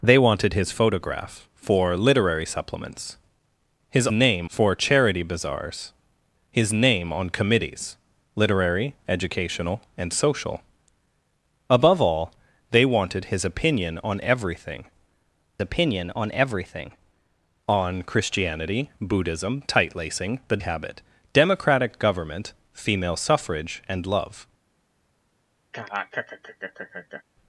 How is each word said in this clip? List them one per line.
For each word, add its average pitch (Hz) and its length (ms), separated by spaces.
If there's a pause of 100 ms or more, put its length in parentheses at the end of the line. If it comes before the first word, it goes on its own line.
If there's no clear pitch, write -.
They 123 140
wanted 107 360
his 98 180
photograph - 760 (120)
for 92 360
literary 95 500
supplements, - 720 (760)
his 120 180
name 107 400
for 101 280
charity 110 480
bazaars, 82 720 (580)
his 110 220
name 107 400
on 90 160
committees, - 720 (360)
literary, 101 640 (100)
educational, 90 760 (160)
and 87 120
social; - 520 (1040)
above 156 320
all, 82 320 (380)
they 120 160
wanted 98 400
his 95 180
opinion 92 580
on 101 200
everything 98 640 (720)
opinion 98 540
on 107 180
everything: 92 600 (760)
on 92 340
Christianity, 95 880 (100)
Buddhism, 92 680
tight 92 280
lacing, 92 520
the 107 140
habit, 82 400 (320)
democratic 143 640
government, 90 560 (180)
female 90 460
suffrage 85 680
and 92 200
love. - 420 (3000)